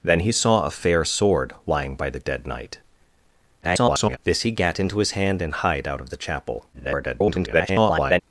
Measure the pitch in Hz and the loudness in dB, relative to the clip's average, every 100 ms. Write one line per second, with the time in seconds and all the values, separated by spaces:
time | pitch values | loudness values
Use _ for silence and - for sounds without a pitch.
0 | 85 85 98 - 113 110 73 - 87 85 | 4 2 2 2 4 4 2 -2 2 2
1 | 80 - 104 82 64 - - 73 67 67 | 0 2 2 2 0 -8 -2 -2 -2 -6
2 | 69 69 71 64 67 60 57 - _ _ | -6 -4 -6 -6 -6 -10 -10 -18 _ _
3 | _ _ _ _ _ _ 85 90 120 - | _ _ _ _ _ _ -2 2 2 2
4 | - 98 - - 117 110 87 80 95 101 | 0 0 -2 0 0 0 -2 0 -2 0
5 | 98 98 98 95 82 - 92 73 71 69 | -2 0 0 0 -4 -2 -2 0 -4 -6
6 | 67 - - 73 - 58 - - - - | -8 -10 -8 -6 -6 -10 -10 -10 -6 -4
7 | - - - 92 90 82 - 95 107 80 | -4 0 0 0 0 0 2 2 4 4
8 | 69 90 _ | 2 0 _